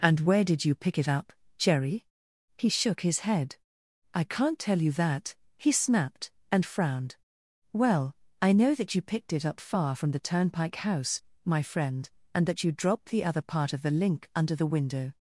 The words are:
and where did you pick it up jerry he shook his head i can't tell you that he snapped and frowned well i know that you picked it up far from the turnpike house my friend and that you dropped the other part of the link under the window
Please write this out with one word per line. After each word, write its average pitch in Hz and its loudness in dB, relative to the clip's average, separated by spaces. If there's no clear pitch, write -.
and 160 4
where 190 4
did 175 0
you 147 4
pick - -2
it 139 0
up 143 -2
jerry 151 0
he 233 0
shook - -2
his 175 0
head 175 -2
i - 0
can't 311 -2
tell 190 0
you 156 2
that 156 -2
he - 2
snapped - 0
and 190 4
frowned 131 -4
well 185 0
i 190 6
know 233 6
that 220 -4
you 185 0
picked - -6
it 156 -2
up 151 -4
far 147 -2
from 147 -2
the 139 -4
turnpike 175 -2
house 175 -4
my 156 2
friend 135 -4
and 175 4
that 170 -2
you 170 2
dropped 180 -2
the 220 0
other 160 0
part 147 -2
of 139 -6
the 147 -2
link 165 0
under 165 0
the 156 0
window 135 -2